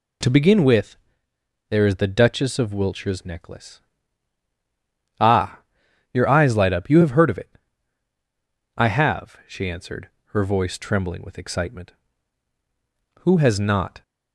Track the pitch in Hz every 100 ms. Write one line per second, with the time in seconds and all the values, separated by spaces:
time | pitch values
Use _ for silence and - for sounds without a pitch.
0 | _ _ 127 139 156 214 135 113 - _
1 | _ _ _ _ _ _ _ 107 104 95
2 | 101 98 117 - 135 - 110 101 98 98
3 | 101 92 90 82 - - - - _ _
4 | _ _ _ _ _ _ _ _ _ _
5 | _ _ 110 117 - - _ _ _ _
6 | _ 123 120 143 143 107 95 90 - 156
7 | 170 127 160 95 - _ _ _ _ _
8 | _ _ _ _ _ _ _ - 117 107
9 | 147 92 110 - _ - 92 87 - -
10 | - _ _ 107 98 98 92 - - 101
11 | 90 92 - - - - 87 90 87 _
12 | _ _ _ _ _ _ _ _ _ _
13 | _ _ 175 180 139 101 101 101 - -
14 | _ _ _